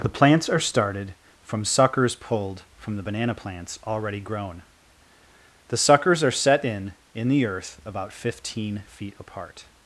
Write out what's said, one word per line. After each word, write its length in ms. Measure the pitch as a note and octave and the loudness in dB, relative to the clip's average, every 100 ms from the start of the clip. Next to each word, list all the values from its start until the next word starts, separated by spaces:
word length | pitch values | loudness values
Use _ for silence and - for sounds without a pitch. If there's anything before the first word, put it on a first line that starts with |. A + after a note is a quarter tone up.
The 80 | - | -2
plants 400 | - C#3+ D#3+ - | 4 6 6 4
are 100 | E3 | 0
started 540 | - B2+ G2+ G2 G2 - _ _ | 2 0 0 -2 -10 -12 _ _
from 200 | - A2 | -6 -4
suckers 520 | G#2 - C3 - B2 | 0 4 4 4 0
pulled 480 | - - A2 G2 F#2 - | 0 -4 -2 -2 -10 -16
from 220 | - - G#2 | -14 -8 -6
the 60 | |
banana 340 | F#2+ G#2+ A#2+ | -6 -2 -2
plants 420 | A#2 G2+ F2+ F2 - | -4 -8 -12 -12 -12
already 360 | A2 A2 G#2+ G#2 | -6 -4 -4 -8
grown. 400 | G2 G#2+ G2 E2+ - _ _ _ _ _ _ - _ _ - | -6 -8 -8 -12 -20 _ _ _ _ _ _ -20 _ _ -6
The 100 | B2 | 0
suckers 460 | - C#3+ F3+ E3+ | 6 6 6 2
are 80 | C#3+ | 2
set 320 | - C#3 D3 | 2 4 4
in 300 | C3+ G#2 G2 - _ | 2 -4 -8 -12 _
in 140 | A2+ A#2+ | -4 0
the 180 | C#3+ | 2
earth 360 | A#2 F#2 - - | 0 -4 -10 -14
about 280 | A2 G2+ F2+ | -10 -8 -8
fifteen 680 | - A#2+ - - A#2 G#2+ G#2 - | -6 -6 -6 -10 -6 -6 -6 -10
feet 240 | - G2+ - | -14 -14 -14
apart. 480 | - - E2 - - _ | -16 -14 -14 -18 -20 _